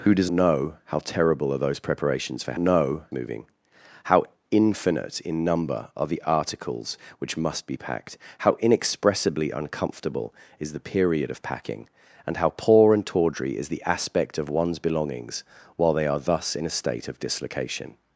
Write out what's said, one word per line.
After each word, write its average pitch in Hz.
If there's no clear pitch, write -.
Who 104
does 90
know 80
how 76
terrible 78
are 67
those 71
preparations 67
for 62
know 80
moving; 58
how 90
infinite 104
in 82
number 80
are 76
the 76
articles 73
which -
must 80
be 67
packed, -
how -
inexpressibly 98
uncomfortable 71
is 76
the 73
period 85
of -
packing, 57
and 85
how 82
poor 110
and 104
tawdry 69
is 71
the -
aspect 87
of 73
one's 82
belongings 73
while 82
they 76
are 73
thus 82
in 78
a -
state 60
of -
dislocation? -